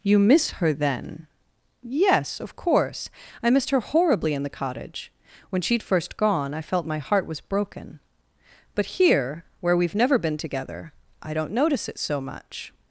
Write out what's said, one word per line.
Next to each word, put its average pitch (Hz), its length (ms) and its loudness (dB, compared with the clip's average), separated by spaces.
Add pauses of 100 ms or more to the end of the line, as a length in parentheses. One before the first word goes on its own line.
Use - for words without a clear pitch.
"You 202 160 6
miss 226 320 6
her 160 220 0
then?" 147 540 -4 (540)
"Yes, 247 580 0
of - 160 -10
course. 196 540 0 (320)
I 233 80 2
missed 254 220 2
her 269 80 2
horribly 226 540 2
in 139 100 -2
the 143 60 -4
cottage, - 640 -8 (380)
when 185 120 -2
she'd 233 220 -2
first - 340 -2
gone. 156 360 0
I 156 80 -6
felt 175 240 -2
my 156 140 -2
heart 190 260 0
was 160 160 -8
broken. - 580 -4 (760)
But 202 100 2
here, 165 600 2 (140)
where 175 180 2
we've 175 180 0
never 247 220 4
been 156 200 -2
together, 139 560 -8 (280)
I - 120 -8
don't 156 180 -4
notice 269 380 0
it - 100 -12
so 143 220 -4
much." - 520 -12 (160)